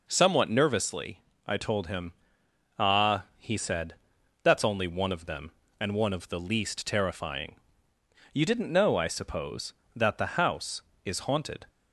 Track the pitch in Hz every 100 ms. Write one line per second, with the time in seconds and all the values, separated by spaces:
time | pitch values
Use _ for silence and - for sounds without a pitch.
0 | _ - 185 160 107 113 151 107 - 85
1 | 60 - _ _ - 104 - 104 92 95
2 | 87 _ _ _ _ _ _ - 101 101
3 | 104 101 - _ - 107 - 85 80 -
4 | _ _ _ _ 165 156 113 98 90 87
5 | 95 87 85 73 76 _ _ _ 104 104
6 | 110 92 - 90 90 110 98 - - 107
7 | 95 - 82 69 - - _ _ _ _
8 | _ _ - 143 156 240 185 170 202 98
9 | 82 - - 87 73 - - _ _ 113
10 | 110 - 95 - 170 73 - - _ _
11 | - 87 - 143 - - - _ _